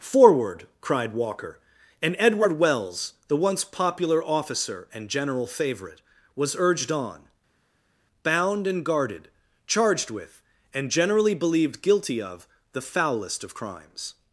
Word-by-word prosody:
"Forward!" 475 - +6
cried 120 -8 -2
Walker, 115 -2 -6 0.4
and 160 +3 +1
Edward 215 -3 +4
Wells, 140 - 0
the 145 - +1
once 195 +3 +1
popular 175 -4 0
officer 155 -1 -3
and 110 -2 -13
general 135 -2 -2
favorite, 125 -5 -6 0.3
was 145 +1 -1
urged 180 -3 +2
on, 135 - -6 0.9
bound 185 +5 +1
and 185 -3 -2
guarded, 150 -5 -2 0.4
charged - - +2
with, - - -13 0.3
and 135 -1 -4
generally 205 - +3
believed 165 -3 0
guilty 200 - +2
of, 90 -3 -12 0.2
the - - -6
foulest - - -2
of - - -14
crimes. - - -11
160 Hz, 125 wpm, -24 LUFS, 130-180 Hz, 0.9 s, Forward